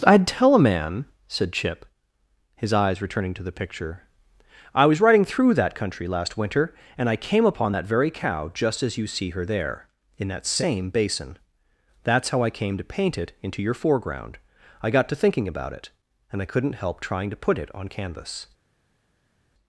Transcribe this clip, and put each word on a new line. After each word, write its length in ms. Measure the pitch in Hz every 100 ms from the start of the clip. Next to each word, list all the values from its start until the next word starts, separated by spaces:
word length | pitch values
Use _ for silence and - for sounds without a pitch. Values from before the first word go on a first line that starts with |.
| -
"I'd 180 | 202
tell 300 | 180 - 262
a 40 | 262
man!" 460 | 127 87 78 98 135 _ _
said 260 | - 92
Chip, 320 | - - 82 - _ _ _ _ _ _
his 180 | _ 107
eyes 300 | 104 101 92
returning 320 | 95 - 92
to 80 | 92
the 80 | 90
picture. 560 | - 95 - 82 87 _ _ _ _ _ - -
"I 140 | - 147
was 120 | 156
riding 260 | 220 220
through 280 | 190 - 254
that 220 | 175 90
country 320 | - 101 - 87
last 280 | 87 87
winter, 380 | - 104 143 165 - - -
and 100 | 120
I 80 |
came 300 | 110 - 214
upon 280 | 226 - 110
that 120 | 98
very 260 | 92 113 151
cow, 400 | - 147 78 78
just 280 | - 113 -
as 140 | 123 -
you 120 | 107
see 240 | - 92
her 140 | 85 90
there, 440 | 104 73 55 - _ _ _
in 120 | 98
that 160 | - -
same 440 | - 190 104 92
basin. 480 | 113 104 - 65 - _ _ _ _ _ _
That's 260 | - 123 -
how 140 | 123
I 60 | 117
came 280 | - 101 98
to 60 |
paint 340 | - - 190 104
it 160 | 85 -
into 200 | 95 -
your 120 | 101
foreground; 640 | 123 160 135 95 67 55 - _ _ - -
I 80 | 113
got 200 | 131 127
to 60 | 147
thinking 340 | 208 147 95
about 240 | 73 65
it, 160 | 65 - _ _ _ _
and 100 | 98
I 40 | 95
couldn't 340 | 127 139 123
help 220 | 92 -
trying 280 | - 92 101
to 140 | 101 -
put 120 | 175
it 160 | 73 -
on 140 | 95
canvas. 580 | - 95 - - - - _ _ _ _ _ _ _ _ _ _ _